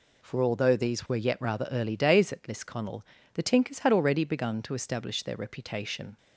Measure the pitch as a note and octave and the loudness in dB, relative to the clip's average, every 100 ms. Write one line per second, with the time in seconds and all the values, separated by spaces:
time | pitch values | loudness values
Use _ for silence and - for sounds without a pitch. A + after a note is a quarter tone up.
0 | _ _ - B2+ B2+ A#2 B2+ A#2+ A#2+ A#2+ | _ _ -6 0 2 4 4 4 2 -2
1 | - A#2+ A#2 B2 A#2+ G#2+ - B2+ A2 A2 | -2 0 0 0 -2 -2 -2 -2 -2 2
2 | C#3+ F#3+ F#3+ - - G#2+ - A#2 G#2 G#2+ | 6 6 4 -4 -10 -10 -8 -8 -6 -8
3 | - _ _ - - B3 B3 C#4 C4+ G#3 | -14 _ _ -8 2 2 2 0 2 4
4 | C#3+ C#3+ D3+ - A#2+ A2 A2+ C3 - A#2+ | 4 2 -2 -2 -2 -4 -6 -8 -6 -6
5 | A#2+ - - A2 G#2+ - - G#2+ G#2 - | -6 -8 -6 -8 -8 -10 -8 -8 -8 -10
6 | - G#2 _ | -12 -16 _